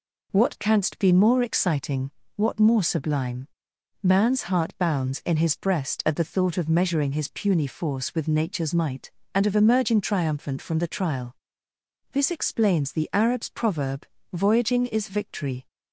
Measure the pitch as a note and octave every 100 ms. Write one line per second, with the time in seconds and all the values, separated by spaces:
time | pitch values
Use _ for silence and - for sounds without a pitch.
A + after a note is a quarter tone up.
0 | _ _ _ F#3+ - - G#3 G#3+ F#3 -
1 | F#3+ F3+ G#3+ B3+ A#3+ - F3+ D3 - C3+
2 | C3+ - - - G#3 - G#3+ A#3 E3 D#3+
3 | D#3 C#3+ B2 B2 C3+ _ _ _ _ _
4 | F3+ F#3 A3+ C4 - F#3 D#3+ - F3 C#3+
5 | C3 C3+ - D#3+ E3 - G3 E3+ C3+ -
6 | - D3 E3 - F#3 F3 D#3 E3 F3+ E3
7 | C#3+ C#3+ D3 - G3+ F3+ C#3 - D#3+ C3+
8 | - E3 D3+ D3+ D#3+ - D#3 E3+ D#3 C3
9 | - - - G3 G3 G#3 G#3+ B3+ B3+ A3
10 | - G3 E3 D3 - C3+ - D#3+ E3+ -
11 | F3+ C3+ B2 _ _ _ _ _ _ _
12 | _ C4+ C#4+ E4 - - G#3+ E3+ C#3 -
13 | D#3 F#3+ A3+ B3 - - A3+ D#3 C3+ C#3
14 | - _ _ E3+ G3+ A3+ A#3 B3 B3 A3
15 | G3+ G3 - - C#3+ B2+ - _ _